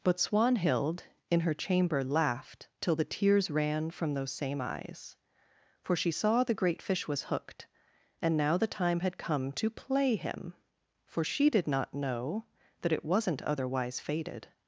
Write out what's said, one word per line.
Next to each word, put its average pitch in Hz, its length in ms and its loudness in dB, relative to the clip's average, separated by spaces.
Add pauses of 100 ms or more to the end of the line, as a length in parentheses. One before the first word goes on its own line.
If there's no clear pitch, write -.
But 180 160 2
Swanhild 175 840 2 (260)
in 170 120 4
her 160 120 2
chamber 165 500 2
laughed 135 640 -2 (120)
till 170 160 2
the 151 100 0
tears 202 440 2
ran 151 420 0
from 151 220 -2
those 135 180 -2
same 139 300 -4
eyes, - 540 -8 (640)
for - 140 0
she 170 160 -2
saw 220 340 2
the 240 120 0
great 175 260 0
fish - 260 -2
was 143 160 -4
hooked - 440 -6 (540)
and 165 160 2
now 151 200 2
the 220 100 2
time 175 340 0
had 180 160 -2
come 139 360 -2
to 220 180 -2
play 269 440 0
him. - 380 -6 (520)
For - 180 -4
she 285 260 2
did 202 180 2
not 135 280 0
know 139 500 -2 (360)
that 165 120 0
it - 120 -2
wasn't 175 380 0
otherwise 131 560 -2
fated. 151 500 -6 (180)